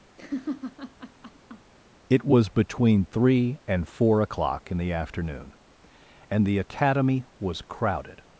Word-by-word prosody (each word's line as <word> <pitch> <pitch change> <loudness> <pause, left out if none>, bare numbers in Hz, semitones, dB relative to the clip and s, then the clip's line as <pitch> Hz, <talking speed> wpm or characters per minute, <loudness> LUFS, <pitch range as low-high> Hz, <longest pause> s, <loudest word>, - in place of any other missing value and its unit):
It 130 +1 +4
was 125 -7 +5
between 110 0 +3
three 125 - +2
and 90 -4 -1
four 110 +1 +3
o'clock 105 - -3
in 90 - -2
the 90 0 -3
afternoon, 80 -3 -7 0.8
and 105 +1 +2
the 100 0 +1
Academy 130 +2 +1
was 95 -4 -5
crowded. - - -5
110 Hz, 105 wpm, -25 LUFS, 90-125 Hz, 0.8 s, was